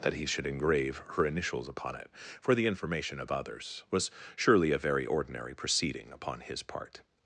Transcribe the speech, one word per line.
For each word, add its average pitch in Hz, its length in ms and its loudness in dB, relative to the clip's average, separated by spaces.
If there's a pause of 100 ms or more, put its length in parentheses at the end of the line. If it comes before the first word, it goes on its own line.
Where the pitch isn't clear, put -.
That 73 120 2
he 76 120 -4
should 71 220 -2
engrave 69 500 2 (180)
her 80 120 4
initials 73 420 -2
upon 65 260 -8
it - 180 -14
for - 420 2
the 117 100 2
information 82 540 -2
of 64 120 -6
others - 600 -6
was 95 180 2 (260)
surely 90 360 6
a 71 80 4
very 69 260 2
ordinary 64 480 -4
proceeding - 580 -2
upon - 280 -8
his - 240 -10
part." - 380 -10 (240)